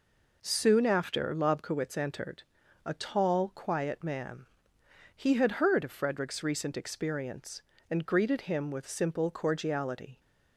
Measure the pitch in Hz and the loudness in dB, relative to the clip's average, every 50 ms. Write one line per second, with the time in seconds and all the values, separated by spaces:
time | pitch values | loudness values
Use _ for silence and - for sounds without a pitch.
0 | _ _ _ _ _ _ _ _ - - - - - 226 214 226 240 233 202 180 | _ _ _ _ _ _ _ _ -6 -4 -2 2 6 6 6 6 6 4 4 2
1 | 180 - - 143 143 - 151 160 147 151 156 151 - - 160 143 131 - - 156 | 2 0 -2 -2 -2 -2 0 0 2 2 2 2 0 -4 -2 -2 -2 -2 -2 -4
2 | 147 143 - - - - - - - _ _ _ _ _ _ _ _ 156 156 _ | -4 -4 -4 -6 -8 -8 -10 -14 -18 _ _ _ _ _ _ _ _ -8 -8 _
3 | - - - 208 196 185 180 185 185 190 _ - - - 175 151 139 143 - _ | -10 -2 0 2 4 4 4 2 2 0 _ -8 -4 -2 -2 0 0 -2 -4 _
4 | - 160 143 131 127 - 120 127 131 _ _ _ _ _ _ _ _ _ - - | -4 -6 -4 -4 -6 -10 -12 -14 -18 _ _ _ _ _ _ _ _ _ -20 -20
5 | - - _ - - 269 269 233 262 233 - - 302 392 392 - - 131 - - | -20 -20 _ -2 2 2 4 6 4 2 4 2 2 4 4 2 0 -2 -6 -4
6 | - 143 139 143 135 135 - - - 151 147 - - 143 143 123 - - - - | -2 -2 -2 -2 -4 -4 -4 -4 -2 -2 -2 0 -4 -4 -6 -6 -8 -8 -8 -4
7 | 165 156 156 143 135 127 - - - - - - _ _ _ _ _ _ 160 170 | -4 -4 -2 -4 -4 -6 -8 -10 -12 -14 -16 -16 _ _ _ _ _ _ -2 -2
8 | 165 - - 185 208 220 277 254 - - 180 147 143 147 139 135 - - - - | 0 4 4 4 4 4 0 -2 0 -2 -2 0 0 -2 -4 -6 -8 -8 -2 -2
9 | 175 170 160 170 160 170 165 - - 156 160 160 - 156 147 143 139 131 127 - | 0 0 2 0 -2 -2 -2 0 0 0 0 0 0 -2 -2 0 -2 -4 -6 -8
10 | - 135 127 _ _ _ _ _ _ _ _ | -10 -16 -18 _ _ _ _ _ _ _ _